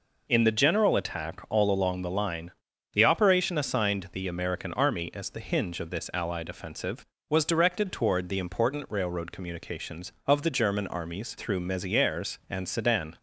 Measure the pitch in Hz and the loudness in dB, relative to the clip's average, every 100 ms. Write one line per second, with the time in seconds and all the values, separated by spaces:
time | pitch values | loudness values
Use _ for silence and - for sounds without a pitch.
0 | _ _ _ 117 113 110 143 202 208 113 | _ _ _ 6 6 6 4 6 4 4
1 | - 82 80 - - 110 101 98 92 90 | 0 -6 -6 -8 0 2 4 4 2 0
2 | 90 95 101 82 82 _ _ _ _ - | -2 -2 -2 -4 -8 _ _ _ _ 4
3 | 113 165 202 180 - 165 - 123 104 98 | 6 6 4 4 2 -2 0 0 2 0
4 | 92 95 92 87 90 90 90 - 143 95 | -4 -6 -4 -2 -2 -2 -4 0 0 0
5 | 85 - 95 113 - 165 95 85 82 87 | -6 -8 -10 -10 -2 -2 -2 -4 -4 -6
6 | - 90 85 85 82 - 80 - 92 120 | -4 -4 -2 -4 -6 -10 -10 -6 -6 -6
7 | - _ _ 156 147 160 175 - 196 - | -12 _ _ 0 2 2 2 0 -6 0
8 | 110 92 90 95 90 - 117 147 - 104 | 2 2 0 -2 -2 0 0 0 -6 -4
9 | 90 87 87 - 87 85 - 82 - 82 | -2 -4 -6 -8 -8 -8 -8 -8 -8 -10
10 | 90 _ - 147 156 127 107 101 101 85 | -12 _ 0 2 2 2 2 2 -2 -4
11 | 82 87 113 - - 95 90 92 90 113 | -4 -6 -8 -10 -2 -2 0 -4 0 0
12 | 120 80 98 - _ 95 92 - 113 110 | 0 -2 -6 -10 _ -6 -4 -2 0 0
13 | 78 - | -2 -10